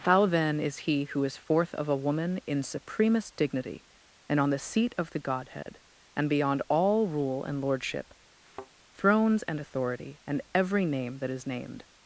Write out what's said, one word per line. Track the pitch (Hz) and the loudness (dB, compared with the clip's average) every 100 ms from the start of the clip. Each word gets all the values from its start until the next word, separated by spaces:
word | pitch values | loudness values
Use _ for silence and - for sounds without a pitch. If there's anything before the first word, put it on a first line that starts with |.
How | - 185 | 6 4
then | 208 170 156 151 | 6 4 2 0
is | 147 - - | -2 -4 -2
he | 147 | 0
who | 143 143 | 0 -2
is | 135 - | -2 -4
forth | - 160 170 | 0 2 2
of | - 147 | -4 -2
a | |
woman | 139 139 151 170 185 - | 0 0 0 -2 -4 -2
in | 143 | -2
supremest | 139 - - - 220 226 - | -2 -8 -8 0 2 2 -2
dignity | - 147 131 127 73 - - - - - | -2 0 0 -6 -12 -16 -20 -20 -20 0
and | 147 | 2
on | 143 | 2
the | 139 | 0
seat | - 220 233 - | 0 0 0 -2
of | 165 | -4
the | 151 | -4
Godhead | 139 131 127 147 - - - - - | -4 -4 -6 -12 -12 -16 -20 -20 -8
and | - 147 | -2 2
beyond | 147 143 139 - | 2 2 0 2
all | 151 190 214 | 2 4 2
Rule | 208 151 139 131 | 0 0 -2 -2
and | - 143 | -4 -2
Lordship, | 135 131 - 139 - - - - - - - - - | 0 -2 -2 -8 -10 -18 -20 -20 -18 -16 -16 -20 -20
Thrones | - 196 214 220 220 | 2 4 4 4 2
and | - 156 | 0 -6
Authority | 147 131 123 123 139 147 - | -4 -4 -2 -4 -10 -14 -4
and | 143 - | -4 0
every | 185 185 202 | 0 2 0
name | 175 139 123 131 | 0 -2 -4 -6
that | 131 | -6
is | 131 135 | -6 -6
named? | 123 123 - - _ | -8 -10 -14 -16 _